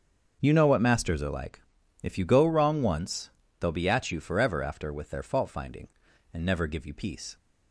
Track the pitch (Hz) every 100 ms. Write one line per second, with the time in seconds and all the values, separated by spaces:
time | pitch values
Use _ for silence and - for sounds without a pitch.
0 | _ _ _ _ 135 156 151 135 120 120
1 | - 78 71 69 - - _ _ _ _
2 | - - 85 127 160 160 147 151 117 78
3 | 90 - - _ _ _ 87 82 87 -
4 | - 82 - 87 127 76 69 - 78 73
5 | 76 71 - 135 113 78 67 60 - _
6 | _ _ _ 85 87 87 80 80 73 -
7 | 104 67 - - _ _ _